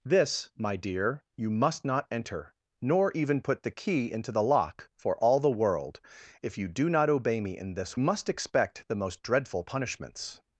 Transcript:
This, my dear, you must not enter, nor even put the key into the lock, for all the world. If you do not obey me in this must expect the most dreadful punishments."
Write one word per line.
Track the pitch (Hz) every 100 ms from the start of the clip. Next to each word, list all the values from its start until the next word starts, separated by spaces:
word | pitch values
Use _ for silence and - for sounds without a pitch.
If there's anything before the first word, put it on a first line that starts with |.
This, | 131 185 143 - - -
my | 107 98
dear, | 98 92 104 143 _
you | - 110
must | 107 147 160
not | 139 131 -
enter, | 117 113 85 76 _ _ _
nor | 123 180 196
even | 165 143 143
put | 135 127
the | 117
key | - - 160 117
into | 110 110
the | 110
lock, | 110 143 80 - - _
for | - -
all | 117 135
the | 147
world. | 110 107 85 69 - - - - -
If | 117 107
you | 95
do | 87 160
not | 160 151
obey | 143 117 113
me | 101 90
in | 95
this | 90 92 -
must | 143 208 -
expect | - - 135 104 - -
the | 107
most | 95 -
dreadful | - 127 135 90
punishments." | 87 135 120 - 64 - - - _